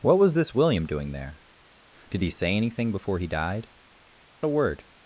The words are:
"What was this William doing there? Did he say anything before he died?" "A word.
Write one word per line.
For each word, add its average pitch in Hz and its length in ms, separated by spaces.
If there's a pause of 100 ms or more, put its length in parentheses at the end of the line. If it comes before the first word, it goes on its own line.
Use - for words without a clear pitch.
"What 160 180
was 196 140
this 160 200
William 123 320
doing 71 260
there? 69 300 (680)
Did 92 120
he 87 80
say 87 260
anything 113 360
before 98 260
he 87 80
died?" 82 420 (760)
"A 156 40
word. 147 360 (200)